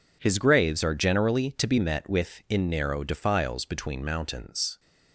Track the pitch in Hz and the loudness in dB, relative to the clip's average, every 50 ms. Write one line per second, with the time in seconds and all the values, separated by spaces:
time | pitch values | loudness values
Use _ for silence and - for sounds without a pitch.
0 | _ _ _ _ - 110 92 101 120 135 151 135 90 80 78 80 - 80 78 76 | _ _ _ _ 0 0 0 4 4 6 6 6 4 2 0 0 -2 -2 0 2
1 | 95 92 92 101 107 113 117 131 131 139 - - - 131 135 120 185 82 78 - | 2 2 4 4 2 2 0 0 -2 -4 -4 -4 -2 2 2 2 2 2 -2 -2
2 | - - 98 90 85 - - - _ _ 107 98 92 87 82 78 71 71 71 73 | -2 0 0 0 0 -2 -8 -20 _ _ 0 0 2 0 0 0 0 0 -2 -2
3 | 71 69 78 - - 104 104 95 76 64 60 65 - _ - 127 - 78 69 65 | -2 -4 -6 -2 0 0 0 0 0 -2 -4 -6 -6 _ -8 -6 -6 -6 -6 -4
4 | 67 78 80 80 78 - - 62 55 - - - - - - _ _ _ _ _ | -4 -4 -4 -4 -4 -6 -8 -10 -12 -10 -6 -6 -6 -6 -6 _ _ _ _ _
5 | _ _ | _ _